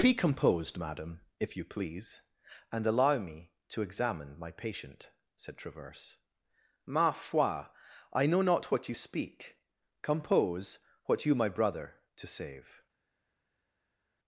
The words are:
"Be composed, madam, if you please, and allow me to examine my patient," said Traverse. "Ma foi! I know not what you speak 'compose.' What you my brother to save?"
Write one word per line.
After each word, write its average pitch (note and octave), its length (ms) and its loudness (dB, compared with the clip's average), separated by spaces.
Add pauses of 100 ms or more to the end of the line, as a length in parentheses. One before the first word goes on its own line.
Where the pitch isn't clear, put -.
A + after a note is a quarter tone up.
"Be B3 140 8
composed, A#2 640 2
madam, D#2+ 420 -6 (200)
if G#2 180 -4
you F2 80 -6
please, F#2 560 -6 (500)
and A2+ 140 -2
allow B2+ 320 4
me E2 340 -10 (160)
to - 140 -4
examine F2 560 -4
my E2+ 120 -8
patient," - 640 -10 (240)
said - 220 -14
Traverse. C#2+ 580 -14 (720)
"Ma D3+ 260 2
foi! A2 540 0 (440)
I C#3 160 2
know E3+ 140 4
not F#3 320 2
what - 160 0
you A#2+ 60 -4
speak - 680 -8 (420)
'compose.' A#2 800 2 (280)
What B2 200 2
you D3 80 6
my A2+ 140 4
brother F2 460 0 (200)
to - 140 -8
save?" C#2 540 -8 (1500)